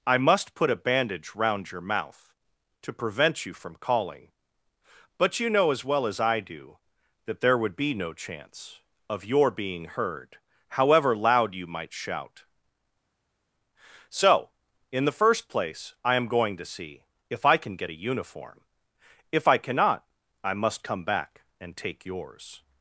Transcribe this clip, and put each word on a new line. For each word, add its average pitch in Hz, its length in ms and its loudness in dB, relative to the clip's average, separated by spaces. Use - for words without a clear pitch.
I 127 100 4
must 156 380 2
put 151 160 2
a 117 40 2
bandage 117 600 -2
round 104 360 -2
your 90 100 -10
mouth, 87 520 -6
to - 100 -8
prevent 123 540 0
you 92 80 -10
from 85 220 -14
calling; 87 560 -2
but 185 200 2
you 233 80 0
know 202 220 4
as 127 160 -2
well 135 220 0
as 98 120 -4
I 113 200 2
do 73 400 -14
that 110 140 -6
there 127 160 4
would 107 180 -2
be 143 180 -2
no 90 180 -4
chance - 720 -16
of 98 160 -6
your 131 280 4
being 92 340 -6
heard, 80 540 -8
however 139 460 6
loud 113 380 4
you 90 140 -8
might 82 260 -10
shout. - 520 -10
"So, 175 400 4
in 131 140 0
the 147 80 0
first 220 340 2
place - 560 -4
I 123 120 2
am 123 120 0
going 110 300 0
to 82 80 -12
see 76 400 -14
if - 160 -8
I 147 100 6
can 113 220 -10
get 85 140 -8
a 82 40 -12
uniform. 85 720 -10
If 156 160 2
I 135 120 6
cannot, 139 480 -2
I 95 120 -2
must 107 280 -4
come 98 200 -8
back 87 400 -6
and 87 180 -16
take - 260 -10
yours." 82 600 -12